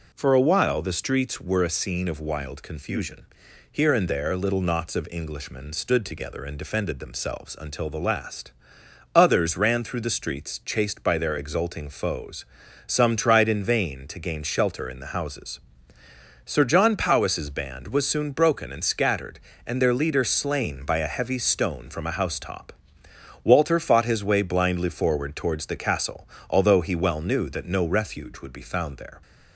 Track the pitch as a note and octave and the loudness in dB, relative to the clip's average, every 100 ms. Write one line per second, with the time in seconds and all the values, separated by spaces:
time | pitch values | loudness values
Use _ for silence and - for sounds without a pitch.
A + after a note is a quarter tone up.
0 | - - C#3 C3 C3+ F#3+ G2 D2 F2 F2+ | -20 0 4 6 6 6 4 0 -2 -4
1 | - C3 B2+ - F2 F#2 F2 - G2+ F2+ | 0 0 0 -6 0 2 2 0 -2 -2
2 | F2+ D2+ D#2 D2+ C2+ C2+ - D2+ - F#2+ | -2 -4 -4 -4 -4 -10 -10 -12 -6 -4
3 | - - - - - - _ - D3+ B2 | -6 -10 -20 -20 -20 -20 _ 0 2 4
4 | F2+ D2 D2+ F#2 G2 F#2+ F2+ E2 D#2+ F2+ | 2 0 0 0 0 2 2 0 -2 -6
5 | C#2 E2+ D#2 D2 - C2 C#2+ - - B2 | -4 -6 -6 -8 -10 -10 -8 -8 0 0
6 | G#2+ D2+ C2+ - C#2 C#2+ - A2 G2 C2 | 0 -10 -10 -8 -10 -8 -4 -4 -4 -6
7 | A#1 - - - - - D2+ - D#2 D#2 | -8 -8 -6 -8 -12 -12 -10 -6 -6 -2
8 | G2 F2+ - - - _ - - - - | -2 -2 -6 -14 -16 _ -20 -20 -20 -20
9 | _ E3+ F3 G#2+ E2 F2 G#2+ A#2+ A2+ B2 | _ 6 8 6 2 2 2 2 -2 -4
10 | A2+ - - C#2 - - - - G#2 - | -4 -2 -4 -6 -8 -12 -4 -2 -2 0
11 | - E2 D#2+ D2+ D2+ E2 E2+ D#2+ C#2+ - | 0 0 0 -2 -2 -2 -2 -4 -10 -4
12 | F2 C#2 - - - - - - - - | -4 -4 -8 -14 -16 -20 -20 -20 -4 2
13 | A#2+ A2+ - A2+ A2 G#2 G2 A#2 E2 C2+ | 4 4 4 6 6 2 0 0 0 -6
14 | C#2 - F#2 D#2 D#2 - G#2 - B1+ B1+ | -12 -8 -6 -4 -4 0 0 0 -8 -8
15 | C#2+ F#2 D#2 - - - - - - - | -8 -4 -6 -8 -14 -16 -18 -20 -20 -20
16 | - - - - - - C3 E3 A3 G#3 | -20 -20 -20 -20 -2 2 6 6 4 2
17 | E3+ C3 G2+ - C#2+ C#2+ C2+ C2 - C3+ | 2 4 4 0 -4 -6 -6 -10 -2 -2
18 | C3+ D3+ D3 C#3 E3 - B1+ C#2+ - - | 0 -2 -4 2 2 2 -6 -4 -4 0
19 | C3+ A2 A#1 - - - - B2+ B2+ B2 | 0 0 -6 -14 -20 -14 -6 2 2 4
20 | D#3+ C#3 B2 - C#3+ C#3+ G2 C2+ D2 D#2+ | 2 0 0 -2 0 -2 -2 -4 -2 0
21 | D#2 - A#2+ B2+ - - G#2+ C2 B1 E2 | 0 -4 -4 -2 -2 0 -2 -2 -8 -6
22 | E2 F2 F2+ - - G1+ - - _ - | -4 -2 -2 -4 -8 -12 -14 -20 _ -20
23 | - - - - - C3 D3 E3+ - A#2 | -20 -20 -20 -4 8 8 8 0 6 4
24 | A2+ A2+ G2+ G#2 F#2 F2+ F#2 F2 F2 - | 6 0 2 2 2 2 2 2 0 0
25 | F2 D2+ C#2+ C#2+ F2 D#2 - D#2+ - G2 | 0 0 -2 -2 -2 -2 -4 -4 -2 -2
26 | - - - - - F#2 G2 F#2+ E2+ E2+ | -4 -8 -18 -20 2 4 6 6 4 0
27 | F2 D2+ E2+ B2+ E2+ D2 D2+ F#2+ E2+ G2+ | 0 0 -2 -2 -2 -6 -2 0 2 0
28 | A2 D2+ C#2+ - C#2 C2+ - F2+ D#2+ C2 | -2 -10 -12 -12 -14 -14 -8 -6 -4 -8
29 | - - - - - | -14 -16 -20 -20 -20